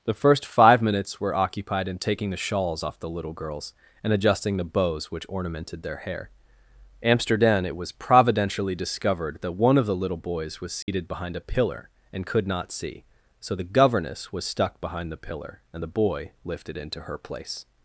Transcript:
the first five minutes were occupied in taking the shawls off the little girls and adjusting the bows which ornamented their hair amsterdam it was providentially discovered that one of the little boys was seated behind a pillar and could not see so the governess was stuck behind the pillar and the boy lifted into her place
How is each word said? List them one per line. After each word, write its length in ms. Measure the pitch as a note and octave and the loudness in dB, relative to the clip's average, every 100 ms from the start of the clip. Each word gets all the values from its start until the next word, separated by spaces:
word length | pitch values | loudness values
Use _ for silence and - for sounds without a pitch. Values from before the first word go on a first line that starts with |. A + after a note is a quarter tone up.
the 80 | - | -2
first 320 | G#2+ C#3+ C#3+ | 2 4 4
five 360 | - - A2+ B2 | 2 8 8 8
minutes 400 | A2+ G2+ G2 - | 4 0 -2 -4
were 140 | G2+ | -2
occupied 520 | F2+ F#2 - - F#2+ F#2+ | 0 0 -2 -4 -4 -4
in 120 | F#2 | -4
taking 320 | - G#2 G#2 | -4 -2 -2
the 60 | F2+ | -4
shawls 460 | - G2+ F2+ D#2+ | -2 -2 -2 -2
off 180 | D#2 - | -6 -6
the 100 | E2 | -8
little 240 | E2+ D#2+ | -6 -8
girls 400 | D#2+ D#2+ D2 - _ _ _ | -8 -8 -8 -12 _ _ _
and 120 | G#2+ | 0
adjusting 420 | G#2 G#2 F#2+ G#2+ G2 | 4 4 2 0 -2
the 80 | |
bows 480 | E2+ G2+ F2+ D#2 - | 0 0 0 -2 -6
which 140 | E2 - | -10 -6
ornamented 540 | F#2+ F2+ D#2+ E2 E2 | -6 -4 -6 -8 -10
their 160 | E2 - | -10 -8
hair 320 | - E2+ - _ _ _ _ - - - | -8 -8 -10 _ _ _ _ -20 -20 -4
amsterdam 640 | A#2 B2 - A2 A2+ G2+ F2+ | 2 2 2 4 6 4 0
it 100 | D#2+ | -6
was 160 | F2 | -10
providentially 840 | - - B2+ A#2+ G#2+ G2+ - G2 F2+ | -12 6 8 8 4 0 0 -2 -2
discovered 600 | F2+ - G#2 F2 D#2+ D#2 | -4 -2 0 0 -4 -6
that 100 | F2+ | -8
one 260 | F2 A#2 C#3 | 2 4 6
of 80 | G#2+ | 4
the 100 | F#2 | 0
little 220 | F#2 E2+ | -2 -4
boys 420 | F2 E2+ D#2+ - | -4 -4 -6 -8
was 140 | F2 | -10
seated 340 | - - F#2+ E2+ | -8 -4 -6 -6
behind 280 | E2 F2 E2 | -8 -8 -8
a 40 | |
pillar 500 | - B2+ A2 A#1 - _ _ | -2 0 0 -2 -14 _ _
and 160 | F#2+ F#2 | -10 0
could 220 | A2+ F#2+ | 0 0
not 240 | F2+ - | -4 -4
see 320 | - D#2 - _ _ _ _ | -8 -8 -10 _ _ _ _
so 140 | - | -8
the 100 | F#2 | -6
governess 680 | F2+ A#2 C3+ A2 D2 - - | 0 6 6 4 -2 -8 -8
was 140 | G#2+ - | -6 -6
stuck 340 | - F#2+ _ | -2 -2 _
behind 320 | E2+ E2+ E2+ | -8 -6 -8
the 60 | D#2 | -10
pillar 440 | - D#2 - - _ | -10 -10 -10 -16 _
and 120 | E2 | -10
the 60 | E2 | -4
boy 420 | A2 G#2 D2 D2 _ | 0 0 0 -8 _
lifted 340 | - E2 - D#2+ | -10 -8 -8 -10
into 240 | D2+ - | -10 -12
her 160 | - D2+ | -10 -12
place 480 | - B1+ - - - _ | -10 -12 -10 -14 -14 _